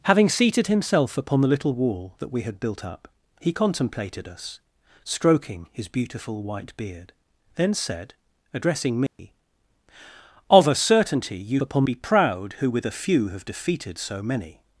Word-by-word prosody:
Having 200 +1 +6
seated 235 -2 +3
himself 190 - +2
upon 140 0 0
the 135 - +4
little 145 0 +1
wall 95 -8 -3
that - - -10
we 125 -1 -3
had 110 -4 -9
built 110 -2 -6
up, - - -12 0.3
he 170 +1 -1
contemplated 135 - -3
us, - - -12 0.4
stroking 145 - +1
his - - -10
beautiful 115 -1 -6
white 105 -1 -10
beard, 95 -5 -12 0.4
then 180 +5 0
said, - - -5 0.4
addressing 140 -8 -1
me, 135 +1 -5 1.2
"Of 190 -4 +10
a 150 - +5
certainty 155 - +2
you 110 +9 -2
upon 140 0 +1
be 125 - -1
proud 120 - +1
who 135 -3 -2
with 120 0 -2
a - - -6
few 145 - 0
have 95 0 -12
defeated 105 - -5
so 100 0 -7
many. 115 -9 -6
130 Hz, 160 wpm, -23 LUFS, 105-165 Hz, 1.2 s, Of